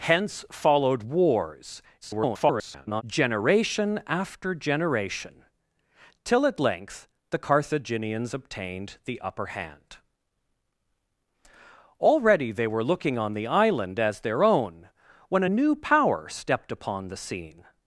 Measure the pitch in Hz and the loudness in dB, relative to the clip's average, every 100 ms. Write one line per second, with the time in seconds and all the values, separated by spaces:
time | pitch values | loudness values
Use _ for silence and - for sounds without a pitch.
0 | - 170 208 - - - 160 147 135 131 | 2 2 2 -8 -16 0 4 4 4 0
1 | 107 165 175 110 80 73 - - _ _ | -2 2 4 4 0 -8 -18 -20 _ _
2 | - 104 117 104 147 123 - - 67 107 | -8 -2 -2 2 2 2 -6 -14 -6 -6
3 | 113 156 127 110 117 208 214 - 208 208 | -4 0 0 2 2 2 2 -2 -2 -4
4 | - 165 196 - 190 170 147 143 170 120 | -4 -4 -4 -8 -8 -4 -2 0 0 0
5 | 98 - 90 - _ _ _ _ _ _ | -2 -8 -12 -18 _ _ _ _ _ _
6 | - _ - 247 285 202 127 90 98 - | -20 _ 0 2 2 2 0 0 -10 -18
7 | - _ _ 165 - 147 151 151 123 113 | -20 _ _ -6 2 2 2 -4 -2 -4
8 | 110 110 120 135 - - 92 92 101 - | -2 -4 -4 -8 -10 -10 -8 -8 -10 -12
9 | - 120 95 - 98 101 82 73 _ - | -10 -8 -8 -6 -8 -8 -10 -14 _ -20
10 | _ _ _ _ _ _ _ _ _ _ | _ _ _ _ _ _ _ _ _ _
11 | _ _ _ _ _ - - - _ _ | _ _ _ _ _ -20 -20 -20 _ _
12 | 208 302 220 190 123 104 113 110 120 180 | 4 6 4 4 2 -2 0 0 0 0
13 | 156 123 107 107 110 165 220 151 92 92 | 0 0 -2 -2 0 2 4 2 -2 0
14 | 107 98 117 117 214 180 104 82 85 _ | 0 0 -4 2 4 4 0 -10 -20 _
15 | _ - _ 190 185 208 294 294 - 302 | _ -20 _ 0 2 2 0 0 4 4
16 | 240 87 78 - - 131 - 120 - 98 | 6 2 -4 -12 -2 -2 -2 -8 -4 -4
17 | 95 92 - 98 80 82 - _ | -6 -10 -8 -10 -10 -18 -20 _